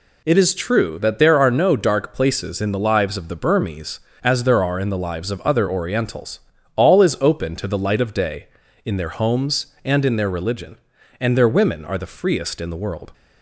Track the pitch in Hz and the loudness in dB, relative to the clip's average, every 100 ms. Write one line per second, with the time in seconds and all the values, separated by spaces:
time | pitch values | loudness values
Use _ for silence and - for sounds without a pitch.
0 | _ _ 156 175 175 - - 247 92 82 | _ _ 2 2 2 -2 0 0 0 -2
1 | 107 107 156 151 131 120 185 131 110 104 | -2 4 4 6 4 2 2 2 2 0
2 | - - 135 - 82 85 104 98 107 110 | -4 0 0 0 -8 -6 -4 -2 2 2
3 | 101 98 82 85 143 196 98 76 78 - | 2 -4 -8 -6 0 0 -2 -8 -14 -16
4 | _ _ 127 127 123 117 90 90 101 95 | _ _ -2 0 2 2 2 -2 -2 -4
5 | 87 82 92 95 - 131 101 92 85 107 | -4 -6 -6 -4 0 0 0 -2 -2 -4
6 | 113 - - - _ _ _ - 127 190 | -4 -10 -14 -18 _ _ _ 2 6 6
7 | 180 - 139 160 82 82 98 98 98 107 | 4 4 2 2 -4 -6 -4 -2 0 0
8 | 117 104 85 76 - _ _ _ - 98 | -2 -2 -4 -6 -16 _ _ _ -6 -4
9 | 80 - 113 123 139 - - _ 135 143 | -6 -2 0 0 -2 -6 -10 _ -2 0
10 | 135 110 101 90 98 120 - - _ _ | 2 0 -2 -2 -4 -6 -10 -18 _ _
11 | _ _ 123 123 120 147 214 80 78 92 | _ _ 0 4 4 4 2 -2 -6 -6
12 | 87 - 190 113 82 - 85 85 101 80 | -6 -6 -4 -2 -4 -8 -8 -6 -6 -8
13 | - - _ _ | -12 -20 _ _